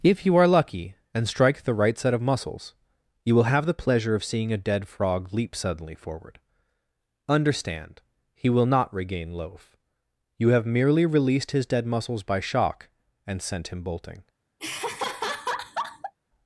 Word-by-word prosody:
If 185 Hz, +2 st, +5 dB
you 185 Hz, -2 st, +5 dB
are 175 Hz, 0 st, +9 dB
lucky, 100 Hz, -, +2 dB, 0.2 s
and 115 Hz, -2 st, -1 dB
strike 130 Hz, +4 st, +3 dB
the 125 Hz, -, -1 dB
right 105 Hz, +2 st, +3 dB
set 130 Hz, +2 st, 0 dB
of 120 Hz, -1 st, 0 dB
muscles, 135 Hz, -1 st, -3 dB, 0.5 s
you 115 Hz, 0 st, +3 dB
will 120 Hz, +2 st, +5 dB
have 145 Hz, +3 st, +3 dB
the 175 Hz, -, -1 dB
pleasure 115 Hz, -4 st, +1 dB
of 100 Hz, -, -3 dB
seeing 110 Hz, +2 st, -3 dB
a 110 Hz, -, 0 dB
dead 100 Hz, 0 st, -2 dB
frog 95 Hz, -2 st, -3 dB
leap 115 Hz, +2 st, -4 dB
suddenly 80 Hz, -4 st, -5 dB
forward. 80 Hz, -1 st, -14 dB, 0.9 s
Understand, 140 Hz, -, -1 dB, 0.3 s
he 125 Hz, -, -1 dB
will 120 Hz, 0 st, +4 dB
not 130 Hz, 0 st, +3 dB
regain 90 Hz, -3 st, -7 dB
loaf. 80 Hz, -2 st, -12 dB, 0.6 s
You 115 Hz, -, +2 dB
have 120 Hz, -1 st, +5 dB
merely 135 Hz, +8 st, +4 dB
released 140 Hz, -4 st, +2 dB
his 135 Hz, -3 st, 0 dB
dead 120 Hz, -2 st, 0 dB
muscles 115 Hz, -2 st, -3 dB
by 95 Hz, 0 st, -1 dB
shock, 95 Hz, -, -1 dB, 0.4 s
and 95 Hz, -2 st, -6 dB
sent 90 Hz, -4 st, -5 dB
him 90 Hz, -1 st, -11 dB
bolting." 85 Hz, -2 st, -10 dB
115 Hz, 155 wpm, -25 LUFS, 95-130 Hz, 0.9 s, are